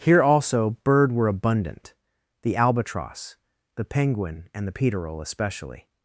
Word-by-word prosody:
Here 170 +1 +7
also 125 -6 +3
bird 140 -1 +5
were 120 -2 +1
abundant; 105 -4 -2 0.5
the - - -1
albatross, 120 -1 -1 0.4
the - - -5
penguin, 100 - -3
and 105 -1 -6
the 95 - -6
peterel 95 -8 -3
especially. 100 +5 -7
115 Hz, 130 wpm, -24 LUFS, 95-135 Hz, 0.5 s, Here